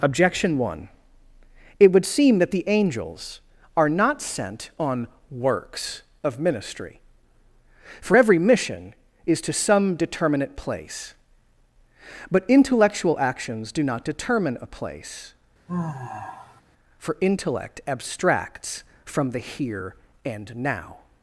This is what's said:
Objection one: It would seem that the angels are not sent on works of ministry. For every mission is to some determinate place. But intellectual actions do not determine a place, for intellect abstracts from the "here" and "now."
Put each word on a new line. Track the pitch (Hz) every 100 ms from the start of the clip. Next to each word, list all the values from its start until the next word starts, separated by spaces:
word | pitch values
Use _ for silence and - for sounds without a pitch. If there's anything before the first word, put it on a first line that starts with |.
Objection | 143 131 180 - 190 143
one: | 113 78 98 _ _ _ _ - - - - -
It | 196
would | 185 185
seem | - 285 208
that | 170
the | 190
angels | 190 208 196 117 82 - - - _ _ _ -
are | 151
not | 165 233 294
sent | - - 98 110 - -
on | 151 123 117 _ _
works | 127 131 107 - - - - _ _
of | 151 120
ministry. | 170 120 - - 85 - _ _ _ _ _ _ _ _ - -
For | -
every | 226 220 170
mission | 190 233 - 92 90 - _ _ -
is | 160
to | -
some | 147 - 202 196 165
determinate | 170 - 160 143 135
place. | - - 101 78 - - - _ _ _ _ _ _ _ _ - - -
But | 185 185
intellectual | 269 262 240 208 - 175 147
actions | 127 - - 113 110
do | 170
not | 139 117
determine | 156 147 - 233 160 120
a | -
place, | - 101 73 - - - _ _ _ - 175 165 131 123 - - - - - _ _ _ _
for | - -
intellect | 190 196 175 117 - - -
abstracts | 127 - - 185 117 90 - - - - _ -
from | - 135
the | 120
"here" | - - 131 101 92 - _ _ 135
and | 107 104 117
"now." | 139 107 80 85 _ _